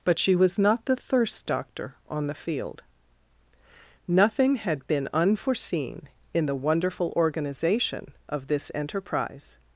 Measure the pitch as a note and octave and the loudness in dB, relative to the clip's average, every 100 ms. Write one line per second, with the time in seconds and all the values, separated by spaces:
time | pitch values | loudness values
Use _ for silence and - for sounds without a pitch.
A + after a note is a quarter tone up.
0 | - E3 - F3+ F#3 G3 G3+ A#3 - B3+ | 0 2 2 4 4 4 2 2 0 -4
1 | - C4 A3+ - - B2+ - - C3 - | 0 0 0 -4 -4 -4 -4 -8 -10 -12
2 | _ D3+ D3 D3 - D3 F2+ - _ _ | _ -4 -4 -4 -6 -4 -4 -10 _ _
3 | _ _ _ _ _ _ _ - - _ | _ _ _ _ _ _ _ -20 -20 _
4 | - F3 G#3+ - C4+ C4+ G3 D3 - C#3+ | 0 4 4 4 2 2 -2 -4 0 -2
5 | C#3 D#3 F3 G#3+ - B3+ - E3 C3+ - | 0 2 2 2 0 -2 -2 -4 -4 -8
6 | - _ _ E3+ D3+ C#3 C#3+ E3 F3+ - | -16 _ _ -2 0 0 0 2 0 -2
7 | E3+ - D#3+ D#3 D3 C#3 D#3+ A3+ - A2 | -2 2 0 0 -6 -2 0 0 -2 -6
8 | - - - C#3+ C3+ D3 - - D3 G3 | -10 -20 -8 -8 -2 -2 -2 -6 -4 -6
9 | - C#3+ A#2 C#3+ - - _ | -4 -4 -4 -8 -20 -20 _